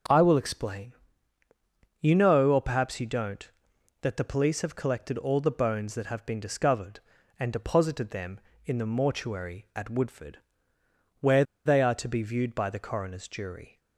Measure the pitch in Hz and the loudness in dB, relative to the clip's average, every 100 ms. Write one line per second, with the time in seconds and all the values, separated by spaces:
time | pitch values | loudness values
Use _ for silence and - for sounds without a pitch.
0 | - 143 175 147 - - 110 98 117 _ | 4 6 8 6 2 -6 -8 -8 -14 _
1 | _ _ _ _ _ _ _ _ _ _ | _ _ _ _ _ _ _ _ _ _
2 | 156 175 202 147 135 139 - 123 127 - | 4 6 6 6 6 4 2 -2 -2 -4
3 | 117 123 104 101 - _ _ _ _ _ | -4 -4 -4 -8 -16 _ _ _ _ _
4 | 139 - 131 139 147 160 160 - 139 123 | -6 -4 -4 2 0 0 -6 -4 -2 -2
5 | - 127 135 139 147 - 117 107 104 117 | -4 -6 0 0 0 0 0 0 -4 -8
6 | 110 113 - 110 107 - 147 120 95 - | -6 -8 -6 -8 -8 0 2 2 -4 -16
7 | _ _ _ _ 123 113 - 165 160 143 | _ _ _ _ -4 -4 2 2 2 -4
8 | 107 98 90 95 _ _ - 123 110 117 | -6 -6 -8 -12 _ _ -6 -4 -2 0
9 | 139 - 123 98 90 90 _ - 104 120 | 0 -2 -6 -8 -8 -12 _ -12 -6 -2
10 | 120 - 76 - _ _ _ _ _ _ | -2 -6 -18 -18 _ _ _ _ _ _
11 | _ _ 139 135 143 _ - 139 127 117 | _ _ 2 4 2 _ 2 4 4 0
12 | 123 120 107 120 123 - 101 104 - 110 | -4 -4 -2 -2 -2 -2 -4 -6 -6 -6
13 | 95 92 - - 95 87 113 _ _ | -6 -10 -12 -10 -10 -12 -18 _ _